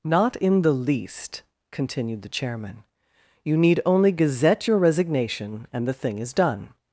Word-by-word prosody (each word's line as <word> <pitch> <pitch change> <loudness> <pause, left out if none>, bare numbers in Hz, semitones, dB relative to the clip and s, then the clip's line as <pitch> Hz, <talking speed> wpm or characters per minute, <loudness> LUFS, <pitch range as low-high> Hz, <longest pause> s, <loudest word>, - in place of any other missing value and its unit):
"Not 175 +10 +2
in 190 0 +2
the 160 - +4
least," 130 -2 -4 0.3
continued 125 -5 -6
the 105 - -15
Chairman. 110 -4 -7 0.6
"You 155 +1 0
need 170 +1 +4
only 190 +2 +5
gazette 160 - +2
your 220 -2 +4
resignation 130 - -1
and 120 0 -4
the 130 - -1
thing 130 -6 -6
is 120 +3 -8
done. 150 - 0
145 Hz, 155 wpm, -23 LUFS, 120-175 Hz, 0.6 s, only